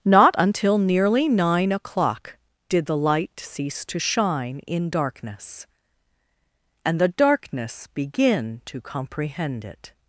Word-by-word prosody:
Not 200 +2 +9
until 200 +3 +3
nearly 200 +8 +3
nine 185 - +2
o'clock 195 0 -3 0.3
did 170 -4 +1
the 155 - -1
light 150 +2 0
cease 140 0 -7
to 175 - -6
shine 150 - -1
in 170 +1 -3
darkness" 130 - -6 1.2
and 165 +1 0
the 180 0 +4
darkness 180 - 0
begin 140 - 0
to 130 - -10
comprehend 140 -1 -6
it. 105 - -16
170 Hz, 120 wpm, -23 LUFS, 140-195 Hz, 1.2 s, Not